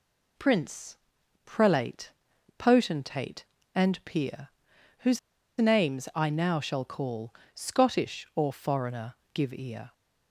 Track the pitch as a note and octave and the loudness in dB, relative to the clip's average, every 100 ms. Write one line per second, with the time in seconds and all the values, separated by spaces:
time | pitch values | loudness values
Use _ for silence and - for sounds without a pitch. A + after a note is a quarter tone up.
0 | _ _ _ _ C#4 G#3+ C#3+ - - - | _ _ _ _ 2 2 0 -12 -18 -20
1 | _ _ _ _ - - G#3+ D3 A#2+ - | _ _ _ _ -10 2 4 4 -2 -10
2 | - _ _ _ _ _ A#3+ B3 - D3+ | -20 _ _ _ _ _ 6 6 6 -4
3 | C3+ C#3+ - - - _ _ F#3 F#3 F#3 | -4 -8 -8 -12 -20 _ _ 0 2 0
4 | - E3+ C3 - C3+ _ _ _ _ _ | -4 -4 -4 -6 -18 _ _ _ _ _
5 | B3 B3 _ _ _ - A3 A3 D#3 C3 | 0 0 _ _ _ 0 4 4 2 -2
6 | - D#3+ D#3 D3+ F3 D#3+ - C#3 B2+ - | -8 -2 0 0 0 0 -2 -4 -6 -6
7 | C3+ A2+ A2+ _ - - - - B3+ - | -6 -6 -10 _ -20 -14 -2 2 4 2
8 | C3+ - - - D3 - - C#3 B2 A#2+ | -4 -8 -8 -2 -2 -2 -2 -2 -2 -8
9 | A2+ - _ - C3+ C3+ C3 A2 A2 _ | -12 -14 _ -4 -4 -4 -12 -12 -14 _
10 | _ _ _ | _ _ _